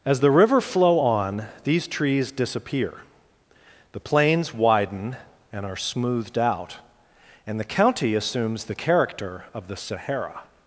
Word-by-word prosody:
As 140 -1 +1
the 140 +1 +5
river 220 - +7
flow 180 -5 +3
on, 105 -5 0 0.2
these 155 +3 +1
trees 135 -3 -1
disappear; 130 -3 -4 0.9
the - - -11
plains 150 0 +2
widen 110 +1 +1 0.3
and 100 -2 -9
are 95 -1 -8
smoothed 120 +4 -3
out, 120 0 -2 0.7
and 110 0 -6
the 110 - -4
county 170 - +2
assumes 110 0 -2
the - - -7
character 100 - -1
of 105 -5 -11
the 100 - -9
Sahara. - - -7
120 Hz, 135 wpm, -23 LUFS, 105-150 Hz, 0.9 s, river